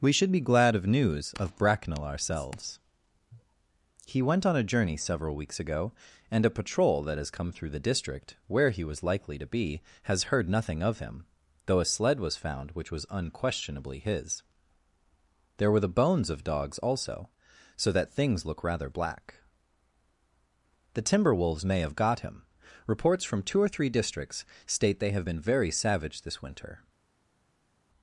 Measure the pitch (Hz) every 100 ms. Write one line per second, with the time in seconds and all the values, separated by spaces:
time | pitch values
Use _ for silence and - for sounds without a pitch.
0 | 131 - 190 185 120 120 120 107 95 131
1 | 113 73 - - 92 - 104 107 - 73
2 | 73 71 - 80 65 - - - _ _
3 | _ _ _ - _ _ _ _ _ -
4 | - 131 127 180 190 151 104 120 95 76
5 | - 82 78 73 73 - 80 78 87 -
6 | - - _ 113 110 - 101 - 175 73
7 | 73 76 71 - 87 - 80 73 71 131
8 | - 69 - - - 107 143 92 78 73
9 | 87 98 - 71 69 120 90 73 - -
10 | - 95 - 135 87 107 - 78 98 110
11 | 57 62 - _ _ _ - 92 82 -
12 | 113 143 82 - 80 67 69 82 80 80
13 | 71 98 82 - 131 - - 71 65 67
14 | 104 90 60 - _ _ _ _ _ _
15 | _ _ _ _ _ - 104 107 95 87
16 | 147 180 98 78 - 73 71 - 120 135
17 | - - 87 _ _ - - - 110 92
18 | - - 143 92 78 76 87 85 69 85
19 | 82 - - - _ _ _ _ _ _
20 | _ _ _ _ _ _ _ _ _ -
21 | 110 202 185 95 87 78 92 95 78 71
22 | 110 117 - 101 _ _ - - - 110
23 | 165 185 - 104 92 196 202 - 139 117
24 | 101 - 69 - - - - - 104 95
25 | 104 101 87 82 82 135 90 - 110 98
26 | 76 - 71 - 67 - - - _ _
27 | _ _ _ _ _ _ _ _ _ _